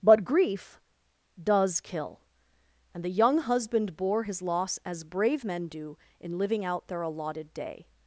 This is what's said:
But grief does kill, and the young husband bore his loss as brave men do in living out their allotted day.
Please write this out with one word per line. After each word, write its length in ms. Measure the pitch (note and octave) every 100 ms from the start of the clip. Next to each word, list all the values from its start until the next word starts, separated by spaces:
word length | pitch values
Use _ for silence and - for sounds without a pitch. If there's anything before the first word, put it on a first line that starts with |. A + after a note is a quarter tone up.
But 200 | F#3+ A3
grief 560 | F3 D#4 D#4 F#3+ - - _ _ _ _ _ -
does 380 | E3+ G3+ F#3+ E3+
kill, 420 | - E3 C3 F2 _ _ _ _ _ _ _
and 100 | F3
the 60 | F3
young 300 | F#3 A#3 D4+
husband 560 | A#3 B3 A3 A3+ G#3
bore 280 | D#3 F#3 G#3+
his 200 | G#3 F#3
loss 380 | F3+ E3+ F#3 - F3+
as 180 | E3+
brave 420 | D#3+ F3+ A3 D4
men 240 | A3 F3 E3+
do 300 | D#3 D3+ D3 _ _
in 180 | F3 F3
living 260 | F#3 A3
out 240 | F#3 F3+ -
their 140 | F3
allotted 500 | E3 D#3 D3+ D#3 D3+
day. 340 | - B2+ - - _